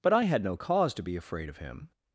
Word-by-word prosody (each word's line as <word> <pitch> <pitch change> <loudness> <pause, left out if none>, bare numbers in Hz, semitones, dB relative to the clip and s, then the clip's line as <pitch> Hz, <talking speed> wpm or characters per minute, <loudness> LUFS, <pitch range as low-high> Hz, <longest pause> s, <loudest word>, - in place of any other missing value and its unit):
But 180 - +5
I 230 +2 +6
had 170 -7 +2
no 95 -3 -3
cause 175 - +2
to - - -8
be 90 0 -5
afraid 80 -2 -8
of 75 0 -13
him. 65 -3 -13
90 Hz, 280 wpm, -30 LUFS, -, -, I